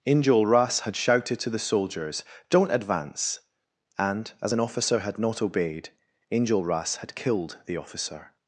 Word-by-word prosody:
Enjolras 125 -4 +5
had 110 -4 -6
shouted 120 +1 +2
to 120 - -3
the 110 - -2
soldiers: 95 -8 -2 0.3
"Don't 180 +2 +5
advance!" 100 - -1 0.6
and 100 +3 -1
as - - -1
an 115 -1 +1
officer 115 0 +1
had 100 0 -6
not 115 +1 -1
obeyed, 85 -6 -2 0.4
Enjolras 95 -9 +1
had - - -13
killed - - -2
the - - -5
officer. - - -7
110 Hz, 140 wpm, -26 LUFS, 95-120 Hz, 0.6 s, Enjolras